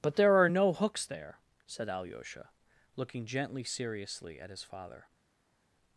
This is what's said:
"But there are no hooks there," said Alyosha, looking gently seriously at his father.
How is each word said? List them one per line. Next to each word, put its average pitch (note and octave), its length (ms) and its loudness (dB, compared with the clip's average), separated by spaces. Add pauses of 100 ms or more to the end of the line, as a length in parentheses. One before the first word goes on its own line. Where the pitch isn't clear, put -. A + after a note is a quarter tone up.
"But D3 140 0
there G3+ 200 8
are F3+ 140 8
no F#3 240 4
hooks - 340 -2
there," - 360 -12 (260)
said - 240 -8
Alyosha, F#2 600 -8 (460)
looking B2 300 -6
gently B2+ 380 -4
seriously G2+ 760 -8
at F2 100 -14
his F#2+ 140 -14
father. - 440 -16 (880)